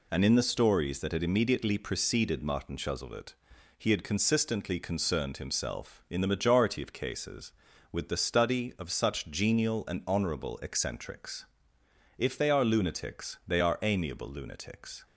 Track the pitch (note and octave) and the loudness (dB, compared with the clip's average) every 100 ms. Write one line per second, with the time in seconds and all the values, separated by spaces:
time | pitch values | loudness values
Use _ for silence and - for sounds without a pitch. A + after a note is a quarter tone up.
0 | _ E2 G2+ A#2+ A#2+ - A2+ F#2+ C#2+ C2+ | _ 4 6 6 4 4 4 4 2 -2
1 | D#2 E2 E2+ G2+ A#2 B2+ A2 G#2 - F#2 | -2 0 2 2 2 2 0 -2 -2 -2
2 | - A#2+ A2+ C#2+ D2 C#2+ - C2+ - C2 | 0 2 2 0 -2 -4 -6 -6 -4 -6
3 | B1+ G#1+ - - _ - - _ A2 G2+ | -8 -12 -14 -20 _ -20 -20 _ 2 2
4 | - G2+ - D3+ - G#2+ - F2 - D#2+ | 2 0 2 2 2 -2 -2 -4 -2 -2
5 | - E2 C#2 C#2 C2+ - A1+ G1+ - - | 0 0 -2 -6 -6 -4 -4 -6 -10 -20
6 | _ - F#2+ G2 A#2+ B2 A2 - C2+ - | _ 0 2 2 6 6 6 0 -8 -6
7 | C2 - - G1+ - _ _ - _ E2+ | -6 -6 -10 -12 -14 _ _ -20 _ -6
8 | D#2+ E2+ - A#2+ A#2 B2+ A#2+ - F2+ - | -2 -2 2 2 2 0 -4 -10 -6 0
9 | A2 G#2 E2+ D2+ G#2+ A2+ A2+ A2+ - F2+ | 0 -2 -8 0 2 4 2 -2 -4 -6
10 | - G2+ F#2+ C#2 B1+ A1+ - - C#2+ A#1+ | 0 0 0 -2 -6 -6 -6 -4 -4 -6
11 | - - - - - _ _ _ _ _ | -12 -14 -12 -14 -14 _ _ _ _ _
12 | _ - B2+ - D3 C#3+ A#2 A2 F2+ - | _ -2 -2 2 2 4 4 4 2 -2
13 | - - - - - F2 F2 - G#2+ G2+ | -10 -10 -14 -14 -2 2 4 2 0 0
14 | D#2 A#1+ A#1 C#2 A#1 G1+ - - - - | -2 -4 -8 -8 -10 -12 -14 -16 -16 -16
15 | - | -18